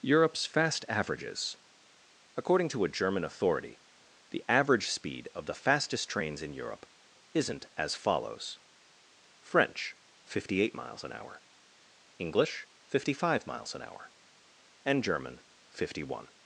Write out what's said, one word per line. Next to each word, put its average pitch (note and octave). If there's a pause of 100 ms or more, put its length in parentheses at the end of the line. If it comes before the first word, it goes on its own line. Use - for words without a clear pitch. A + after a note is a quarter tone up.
Europe's D#3
Fast D#3+
Averages. - (760)
According F3+
to A2+
a E2+
German F#2+
authority, D2 (500)
the -
average B2+
speed B1+
of E2+
the D2
fastest -
trains D2+
in D2
Europe - (480)
isn't C#3+ (100)
as D2+
follows: A#1 (840)
French, - (280)
fifty -
eight A2
miles A#2+
an B2+
hour; A2 (760)
English, G2 (220)
fifty C#3
five D#3+
miles A#2+
an B2+
hour, - (760)
and C#3
German, C2 (300)
fifty -
one. C2 (160)